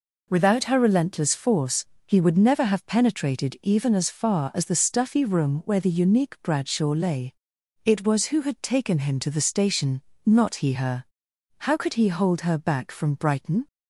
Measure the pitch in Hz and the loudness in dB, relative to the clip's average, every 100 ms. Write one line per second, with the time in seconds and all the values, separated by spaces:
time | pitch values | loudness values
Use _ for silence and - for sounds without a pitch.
0 | _ _ _ 180 190 233 - 262 240 190 | _ _ _ 2 4 2 0 2 4 4
1 | 170 - 147 - - 196 131 - - - | 0 -2 -2 -2 0 0 0 -6 -8 -20
2 | _ 196 170 165 220 285 233 196 - 214 | _ 2 4 4 4 4 0 -2 -2 2
3 | 247 - 143 131 135 - 196 208 254 196 | 2 0 -4 -2 -4 -4 -2 0 2 0
4 | 175 - 226 185 135 - - 175 - 240 | -2 -4 -2 0 -2 -6 -4 -2 0 -2
5 | 254 285 254 180 147 147 - 202 185 170 | -2 -2 0 0 0 -2 -2 0 0 2
6 | 180 226 277 - - 147 139 - 151 151 | 2 2 0 -6 -4 -4 -4 -4 -2 0
7 | 180 135 127 _ _ _ _ _ - 214 | -2 -4 -8 _ _ _ _ _ 0 0
8 | 202 214 - 302 277 - - 262 240 160 | 2 0 0 -2 -2 -8 -4 -2 0 -2
9 | 139 135 147 151 - - 202 - 139 131 | -2 -4 -4 -2 -2 0 -2 0 -2 -4
10 | - - - 220 220 - 139 127 131 123 | -10 -4 2 4 2 0 -2 -2 -4 -6
11 | - _ _ _ _ _ - 302 - 233 | -10 _ _ _ _ _ -4 -2 -2 0
12 | 208 165 196 170 170 156 170 139 - - | 0 2 0 0 0 -2 -2 -4 -6 -4
13 | 151 143 156 139 - 180 285 _ | -4 0 -2 -2 -2 -4 -4 _